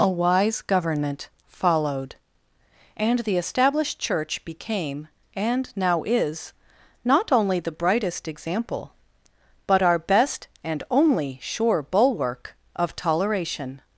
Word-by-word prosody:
A 195 - +5
wise 185 +4 +2
government 155 -6 -1 0.2
followed; 150 -6 0 0.8
and 230 +3 +1
the 215 -5 -1
established 275 - +1
church 155 0 -2
became, 160 -4 -5 0.3
and 240 +6 -1
now 180 -4 +1
is, 165 -9 -1 0.5
not 280 - +3
only 200 -6 +3
the 165 -1 -5
brightest 180 +1 0
example, 170 +9 -5 0.7
but 190 -1 +5
our 175 -1 +5
best 200 - +2 0.2
and 160 -2 -4
only 245 - +3
sure 225 - 0
bulwark, 185 - +1 0.2
of 175 -1 -1
toleration! 165 -6 -2
180 Hz, 110 wpm, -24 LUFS, 160-225 Hz, 0.8 s, A